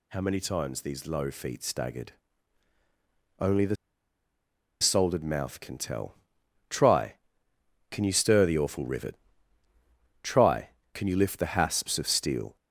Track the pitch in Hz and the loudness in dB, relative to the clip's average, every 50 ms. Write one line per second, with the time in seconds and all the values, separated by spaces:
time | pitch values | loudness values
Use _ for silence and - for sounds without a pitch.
0 | _ _ - 95 95 98 98 95 - - 98 85 73 69 65 - - - 69 67 | _ _ -6 -4 -2 -2 -2 -2 -4 -4 -4 -4 -4 -4 -6 -8 -8 -8 -8 -8
1 | - 80 80 73 71 69 - - - 67 62 - - - - 69 62 64 58 62 | -8 -6 -4 -4 -4 -6 -8 -8 -10 -10 -10 -8 -10 -8 -6 -6 -6 -6 -8 -10
2 | 58 - _ _ _ _ _ _ _ _ _ _ _ _ _ _ _ _ _ _ | -12 -14 _ _ _ _ _ _ _ _ _ _ _ _ _ _ _ _ _ _
3 | _ _ _ _ _ _ _ _ 92 98 98 101 101 98 104 - _ _ _ _ | _ _ _ _ _ _ _ _ 0 0 2 2 0 0 -2 -6 _ _ _ _
4 | _ _ _ _ _ _ _ _ _ _ _ _ _ _ _ _ - - - 101 | _ _ _ _ _ _ _ _ _ _ _ _ _ _ _ _ -2 2 2 2
5 | 95 87 87 82 78 78 78 71 69 60 - - - - 65 60 - - 64 55 | 2 2 0 -2 -4 -4 -4 -4 -4 -6 -10 -16 -14 -14 -10 -10 -8 -8 -6 -8
6 | 50 50 - _ _ _ _ _ _ _ _ _ _ _ - - 147 127 95 69 | -8 -10 -14 _ _ _ _ _ _ _ _ _ _ _ 0 4 6 6 6 6
7 | 53 52 - _ _ _ _ _ _ _ _ _ _ _ _ _ _ _ - - | 2 -2 -12 _ _ _ _ _ _ _ _ _ _ _ _ _ _ _ -4 -2
8 | 104 98 92 - - - 107 104 98 85 80 76 73 69 - 78 69 62 65 58 | 0 0 2 2 4 4 6 6 6 4 4 0 0 -2 -4 -8 -6 -6 -6 -6
9 | - - - _ _ _ _ _ _ _ _ _ _ _ _ _ _ _ _ _ | -6 -10 -12 _ _ _ _ _ _ _ _ _ _ _ _ _ _ _ _ _
10 | _ _ _ _ - - - 135 117 90 62 55 - - _ _ _ _ _ - | _ _ _ _ -12 2 6 6 6 6 6 0 -6 -14 _ _ _ _ _ -6
11 | 104 98 90 95 98 92 - - 87 - - 92 82 - - - - - - - | -2 0 2 2 2 2 2 -4 -4 0 2 2 2 2 0 -4 -4 -4 -4 -4
12 | 76 - - - - 78 65 58 52 50 - _ _ _ | -2 -2 -2 -2 -2 -2 -4 -2 -4 -8 -14 _ _ _